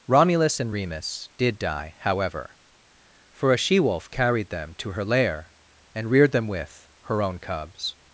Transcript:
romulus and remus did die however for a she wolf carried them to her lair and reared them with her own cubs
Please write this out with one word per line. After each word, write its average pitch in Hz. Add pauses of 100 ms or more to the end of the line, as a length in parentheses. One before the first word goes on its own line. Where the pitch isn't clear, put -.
romulus 156
and 113
remus 90
did 120
die 80
however 92 (760)
for 131
a 120
she 190
wolf 104
carried 120
them 80
to 104
her 98
lair 101 (420)
and 113
reared 139
them 113
with 90 (160)
her 107
own 92
cubs 80 (180)